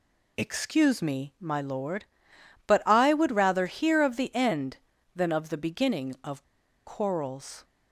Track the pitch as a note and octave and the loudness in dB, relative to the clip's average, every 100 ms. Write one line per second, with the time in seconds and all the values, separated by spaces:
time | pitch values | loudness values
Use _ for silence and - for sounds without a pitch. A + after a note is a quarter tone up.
0 | _ _ _ - G#2+ - - D#4 D4+ A#3+ | _ _ _ -8 -8 -8 -2 2 4 2
1 | D#3+ C3+ C#3+ _ E3+ D3 C#3 C3 C#3 G3 | -2 -4 -8 _ -6 -4 -4 -4 -4 -8
2 | - _ _ - - _ - G#3 - A3 | -10 _ _ -20 -20 _ 2 2 6 6
3 | C4+ D4+ D#4+ G#3 F#3+ F#3 F3+ - D#4+ D#4 | 6 4 2 4 2 2 -2 -2 2 4
4 | D4 A#3+ B3+ A#3+ B3+ D#3 C3+ - _ _ | 2 0 -4 0 0 0 -4 -8 _ _
5 | _ F3 F3 D#3 D#3 D#3 E3 E3 C4 F3+ | _ -4 0 0 -4 -6 -6 -2 -2 -2
6 | C3 B2+ D3 C#3 _ _ _ _ - - | -6 -10 -10 -12 _ _ _ _ -20 -4
7 | G#3 F3 C#3 C3+ - - _ _ _ | -2 -2 -4 -8 -14 -18 _ _ _